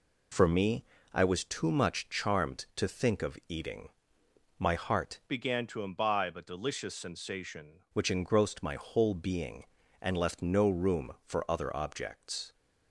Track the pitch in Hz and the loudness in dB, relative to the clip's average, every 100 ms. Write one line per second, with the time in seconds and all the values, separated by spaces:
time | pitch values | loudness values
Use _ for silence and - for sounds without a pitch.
0 | _ _ _ - 87 87 104 123 _ - | _ _ _ 4 6 6 2 0 _ -20
1 | _ - 92 90 - - 160 151 101 - | _ 2 4 4 -2 -2 0 2 2 0
2 | - - 107 101 76 - - - 98 - | -6 -4 0 2 0 -4 -12 -4 -4 0
3 | 123 98 73 - _ 82 78 50 - _ | 0 0 -4 -6 _ -6 -6 -10 -14 _
4 | _ _ _ _ _ _ 90 85 - 104 | _ _ _ _ _ _ 0 0 0 -2
5 | - - _ 127 127 123 117 117 98 87 | -2 -12 _ -4 -2 -2 -2 -6 -6 0
6 | 107 101 92 87 85 90 127 131 101 - | 2 2 0 -4 -12 -6 -4 -4 -8 -8
7 | 95 85 - 95 90 85 76 67 _ 110 | -10 -10 -8 -8 -8 -12 -16 -20 _ -2
8 | - 92 87 107 104 - 76 71 - 113 | 0 0 4 4 4 0 -6 -6 -2 2
9 | 110 92 92 90 69 58 - _ _ _ | 2 2 -2 -2 -4 -10 -18 _ _ _
10 | 92 90 85 - 87 95 104 90 95 85 | -2 2 0 0 2 4 4 4 2 2
11 | 67 - _ 87 - 82 67 71 76 - | -2 -14 _ -2 0 -2 -2 -2 -4 -6
12 | - - - - - _ _ _ _ | -8 -10 -10 -8 -10 _ _ _ _